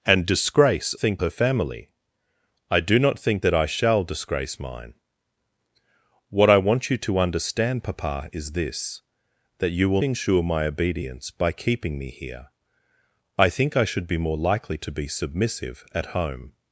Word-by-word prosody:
"And 95 -3 +6
disgrace 120 - +4
think 105 -4 -1
her 85 - -1
family?" 120 +4 -1 0.8
"I - - +4
do 110 +3 +4
not 140 +1 +3
think 105 -4 -1
that 85 - +3
I 80 -1 +3
shall 105 +7 +2
disgrace - - -5
mine. 65 -2 -12 1.3
What 105 +1 +5
I 100 - +10
want 105 +6 +2
you 130 - +1
to 105 -4 -2
understand, 110 +7 -1
papa, 75 -7 -6
is 75 -3 -8
this, 85 -2 -5 0.6
that - - +1
you 95 +3 +1
will 95 0 +2
ensure 100 -10 +1
my 80 -2 -1
obedience 75 -5 -4
by - - -1
keeping 90 -12 -3
me 70 -1 -9
here. 65 -1 -12 0.9
I 95 -2 +7
think 135 - -1
I - - +5
should 95 -3 -4
be 85 - -1
more 80 -1 -2
likely 85 -1 -1
to 80 - -9
be 75 -1 -6
submissive 90 - -4
at - - -3
home. 75 -8 -5
90 Hz, 160 wpm, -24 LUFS, 80-110 Hz, 1.3 s, I